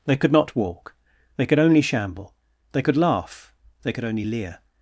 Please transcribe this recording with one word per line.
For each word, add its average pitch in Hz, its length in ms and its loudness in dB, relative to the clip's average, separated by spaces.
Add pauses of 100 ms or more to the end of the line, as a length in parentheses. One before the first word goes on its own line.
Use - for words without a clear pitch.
They 139 100 2
could 139 160 2
not 151 240 2
walk, 95 400 -6 (420)
they 131 80 0
could 147 140 4
only 156 220 6
shamble; 98 520 -6 (380)
they 139 100 -2
could 139 160 0
laugh, 151 540 -2 (320)
they 113 100 -4
could 120 120 -8
only 110 200 -4
leer. 107 360 -8 (220)